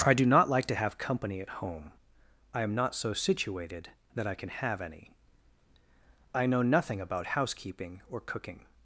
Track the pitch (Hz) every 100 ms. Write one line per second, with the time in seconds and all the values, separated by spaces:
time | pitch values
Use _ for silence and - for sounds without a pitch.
0 | 143 127 123 143 175 131 - 107 104 -
1 | - 127 104 95 95 - 98 82 76 -
2 | - - - _ _ 123 110 107 127 -
3 | 113 101 - 190 - 92 85 87 - -
4 | _ 120 104 95 98 - 127 98 87 -
5 | - - _ _ _ _ _ _ _ _
6 | - _ _ 127 127 127 123 156 - 101
7 | 90 92 85 143 131 - 98 - 87 92
8 | - 120 - - - 71 - _